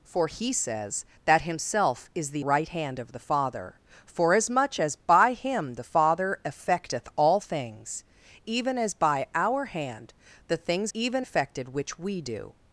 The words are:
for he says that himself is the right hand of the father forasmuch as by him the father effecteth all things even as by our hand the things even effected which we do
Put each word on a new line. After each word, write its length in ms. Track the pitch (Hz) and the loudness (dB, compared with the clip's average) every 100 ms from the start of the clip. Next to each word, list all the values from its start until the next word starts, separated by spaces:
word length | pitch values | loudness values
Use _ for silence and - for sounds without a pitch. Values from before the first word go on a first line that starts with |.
for 240 | - 185 160 | -4 -2 -2
he 240 | - 233 | -2 -4
says 540 | - - 110 104 - - _ | -2 -4 -4 -6 -8 -10 _
that 180 | - 160 | 4 4
himself 640 | 160 160 - 214 170 123 - | 4 -6 -2 2 2 0 -8
is 160 | - 147 | -8 -6
the 140 | 147 | -4
right 260 | 139 143 160 | 2 2 0
hand 300 | 170 147 131 | -6 -6 -8
of 140 | 117 | -10
the 60 | 123 | -14
father 640 | - 147 131 117 92 - _ - - | -2 0 0 -4 -12 -16 _ -20 -12
forasmuch 720 | - 170 202 214 247 277 - | 0 4 4 4 0 0 0
as 180 | 156 - | -2 -2
by 360 | - 175 233 | 4 6 6
him 420 | 247 262 247 143 | 2 -4 -4 -4
the 100 | 120 | -8
father 580 | 120 165 156 165 190 196 | 0 4 4 2 -2 -4
effecteth 640 | 151 - - 175 - 123 - - | -8 -6 -2 -2 -2 -8 -6 2
all 240 | 151 196 | 4 4
things 640 | - 156 120 107 110 - _ _ - - - | 0 -6 -6 -12 -14 -14 _ _ -20 -18 -6
even 320 | 233 247 254 | -2 -2 -2
as 160 | 220 | -4
by 320 | - 160 139 - | 2 2 2 -2
our 320 | 165 196 269 262 | 0 0 0 -4
hand 480 | 170 139 113 117 _ - - - | -6 -6 -10 -16 _ -20 -20 -4
the 100 | 165 | -4
things 360 | - 175 214 | 0 -2 -2
even 320 | 220 240 262 | -2 -2 -2
effected 500 | 254 - 135 - 127 | -2 -2 -2 -6 -6
which 280 | 135 - - | -4 -6 -6
we 240 | 185 190 | -6 -6
do 320 | 135 113 107 - _ | -6 -8 -10 -18 _